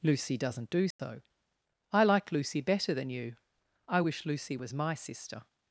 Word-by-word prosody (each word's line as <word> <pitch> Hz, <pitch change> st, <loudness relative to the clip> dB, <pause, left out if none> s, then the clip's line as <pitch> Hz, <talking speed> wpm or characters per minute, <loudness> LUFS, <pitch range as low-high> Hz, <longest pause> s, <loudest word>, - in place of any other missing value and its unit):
Lucy 140 Hz, -4 st, +2 dB
doesn't 125 Hz, -4 st, -4 dB
do 180 Hz, +2 st, +3 dB
so. 180 Hz, -, -9 dB, 0.7 s
I 210 Hz, +1 st, +8 dB
like 200 Hz, -3 st, +5 dB
Lucy 150 Hz, 0 st, 0 dB
better 190 Hz, +3 st, +1 dB
than 130 Hz, -1 st, -4 dB
you; 120 Hz, -2 st, -7 dB, 0.5 s
I 180 Hz, 0 st, +4 dB
wish 165 Hz, 0 st, 0 dB
Lucy 145 Hz, -2 st, -3 dB
was 125 Hz, 0 st, -8 dB
my 155 Hz, +3 st, 0 dB
sister." 155 Hz, -, -10 dB
150 Hz, 170 wpm, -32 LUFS, 130-180 Hz, 0.7 s, I